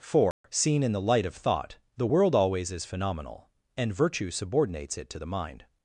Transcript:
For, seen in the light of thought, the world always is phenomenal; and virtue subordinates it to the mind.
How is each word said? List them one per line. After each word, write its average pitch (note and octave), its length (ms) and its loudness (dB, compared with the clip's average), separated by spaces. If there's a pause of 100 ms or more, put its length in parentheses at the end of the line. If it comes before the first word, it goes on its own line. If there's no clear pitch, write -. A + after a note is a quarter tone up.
For, - 480 2
seen D3 340 0
in A#2 100 2
the G2+ 80 0
light G#2+ 240 2
of E2 100 -6
thought, - 420 -2 (200)
the B2 100 0
world D#3+ 300 4
always F#2+ 360 2
is F2 140 -8
phenomenal; E2+ 640 -6 (280)
and A#2 160 -2
virtue G#2+ 380 0
subordinates F2+ 680 -2
it - 140 -12
to - 80 -12
the D#2 80 -8
mind. D#2+ 400 -6 (180)